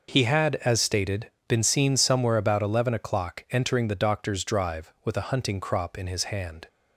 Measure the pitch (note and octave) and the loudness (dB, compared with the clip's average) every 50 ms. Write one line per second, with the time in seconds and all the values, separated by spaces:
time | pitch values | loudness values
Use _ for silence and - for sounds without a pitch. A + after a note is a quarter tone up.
0 | _ - - C#3+ A#2+ A2+ C#3+ D#3 D#3 D3+ C3+ - - B2 A#2+ A2 - - - G#2 | _ 2 4 4 4 6 4 4 2 2 0 0 0 2 2 2 2 2 0 0
1 | F#2+ F#2+ G2 G#2 - - _ _ _ _ B2 A2+ A2 - - D3+ C#3 C#3 C3+ B2 | 0 0 -2 -4 -6 -12 _ _ _ _ 0 2 2 0 2 2 2 2 2 2
2 | - - C3 B2+ B2 A#2 A2+ A2 G2+ G#2+ G#2 G#2 G#2 G2+ G#2+ A#2 A#2+ B2+ A#2 G#2+ | 2 2 2 2 2 2 2 2 2 2 2 2 0 0 0 0 0 0 -2 -4
3 | - - - G2 F2+ E2+ - - - _ - B2+ B2+ - C3 B2 A#2 G#2+ G#2 F#2 | -4 -2 -2 -2 -2 -4 -10 -14 -10 _ -2 -2 0 0 0 0 0 0 0 0
4 | A2+ G#2+ G#2 - - A2+ G2+ F#2 - - A2+ G2+ F#2 F2 D#2+ D#2+ D#2+ - _ _ | 2 0 0 0 -2 -4 -4 -2 -2 0 0 0 0 0 -4 -6 -10 -14 _ _
5 | _ - - G2+ F#2 - C3+ C3 - - G2+ F#2+ - - - F#2+ F2 - - G2+ | _ -4 -4 -4 -4 -2 -4 -2 -2 -2 -4 -4 -2 -2 -2 -2 -2 -4 -8 -8
6 | F#2+ F2+ F#2 F2 - - G#2+ G2+ F#2 E2+ D#2 D#2+ - - _ _ _ _ _ | -8 -6 -4 -4 -4 -4 -4 -6 -6 -8 -10 -14 -20 -20 _ _ _ _ _